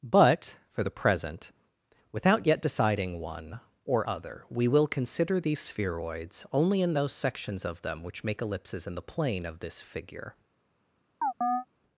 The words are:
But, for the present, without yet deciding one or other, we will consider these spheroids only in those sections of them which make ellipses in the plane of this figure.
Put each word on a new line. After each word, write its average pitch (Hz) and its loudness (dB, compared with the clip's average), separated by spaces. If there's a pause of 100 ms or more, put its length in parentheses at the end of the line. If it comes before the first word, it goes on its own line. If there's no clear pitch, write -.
But, 143 6 (160)
for - -2
the - 0
present, - 0 (600)
without 190 2
yet 151 4
deciding 98 0
one 80 -8 (260)
or 117 2
other, 80 -8
we 120 0
will 143 6
consider 165 0
these 151 -2
spheroids 82 -6
only 185 2
in 175 2
those 143 0
sections - -4
of 85 -6
them 82 -6
which 87 -10
make - -4
ellipses 98 -6
in 90 -8
the 87 -8
plane 107 -4
of 80 -10
this - -8
figure. - -12 (1600)